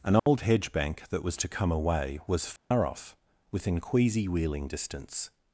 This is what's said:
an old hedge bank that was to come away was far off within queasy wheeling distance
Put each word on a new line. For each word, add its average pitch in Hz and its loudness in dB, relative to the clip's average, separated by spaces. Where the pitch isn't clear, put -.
an 95 4
old 123 4
hedge 107 2
bank 76 -2
that 90 -2
was 87 -2
to - -2
come 92 0
away 78 0
was 87 0
far 117 0
off - -10
within 90 -2
queasy 110 2
wheeling 80 -2
distance - -10